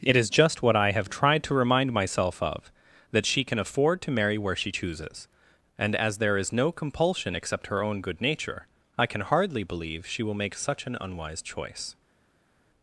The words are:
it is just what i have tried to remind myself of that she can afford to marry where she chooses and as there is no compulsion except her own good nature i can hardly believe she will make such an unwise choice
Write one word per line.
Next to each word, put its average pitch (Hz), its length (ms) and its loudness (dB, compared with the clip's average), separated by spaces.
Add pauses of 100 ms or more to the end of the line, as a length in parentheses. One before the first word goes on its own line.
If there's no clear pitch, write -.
it 127 140 6
is 117 160 4
just - 320 4
what 117 120 6
i 104 160 4
have 98 180 0
tried 147 340 2
to - 100 -4
remind 127 380 4
myself 95 500 0
of - 300 -4 (400)
that 110 140 2
she - 180 2
can - 160 -2
afford 147 420 0
to - 100 -4
marry 107 260 2
where 98 180 -2
she - 160 -4
chooses 80 580 -6 (500)
and 107 160 0
as 107 260 0
there 104 180 2
is 95 160 -2
no 131 180 2
compulsion 165 640 -2
except - 340 -6
her 101 140 -2
own 104 200 -2
good 90 200 -6
nature - 460 -4 (280)
i 120 120 4
can - 140 -6
hardly 147 420 0
believe 82 440 -6
she - 180 -4
will 107 100 -2
make 101 220 -4
such - 300 -4
an 123 140 -6
unwise 82 420 -8
choice - 540 -10 (880)